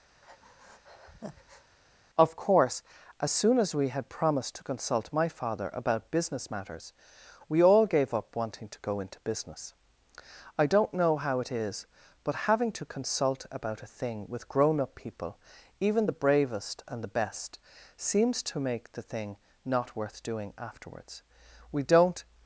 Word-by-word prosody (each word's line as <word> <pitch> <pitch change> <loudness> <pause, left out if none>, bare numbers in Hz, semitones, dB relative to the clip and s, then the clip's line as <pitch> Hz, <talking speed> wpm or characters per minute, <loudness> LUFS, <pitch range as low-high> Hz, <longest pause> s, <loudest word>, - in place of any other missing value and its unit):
Of 160 0 +6
course 175 - +4 0.4
as 145 +1 0
soon 220 - +5
as 185 -9 +1
we 140 -2 +1
had 135 +1 -6
promised 150 -6 0
to - - -12
consult 120 -2 -3
my 160 +2 +2
Father 110 - -5
about 120 -3 -2
business 165 -6 -2
matters 95 -6 -9 0.6
we 160 +3 +4
all 205 +5 +9
gave 155 - +2
up 105 - -4
wanting 115 -1 -5
to - - -14
go 100 -1 -4
into 95 -1 -10
business. 110 -1 -7 0.8
I 150 - +5
don't 205 +6 +4
know 170 -4 +3
how 140 -3 -1
it 125 - -5
is, 110 -5 -4 0.4
but 150 +5 -3
having 225 +1 +3
to 150 - -8
consult 135 -1 -1
about 115 -5 -7
a 110 - -17
thing 115 -5 -6
with 120 0 -9
grown 150 +2 +4
up 135 - -3
people, - - -11 0.4
even 215 +2 +2
the - - -3
bravest 140 -6 +2
and - - -8
the - - -10
best, - - -3 0.4
seems 235 +4 +2
to 150 - -4
make 125 -4 -4
the - - -9
thing 105 -4 -8 0.3
not 125 -2 -1
worth 110 -1 -8
doing 110 -4 -6
afterwards. - - -14 0.5
We 145 -1 -1
don't 170 +5 +6
135 Hz, 155 wpm, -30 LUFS, 115-165 Hz, 0.8 s, all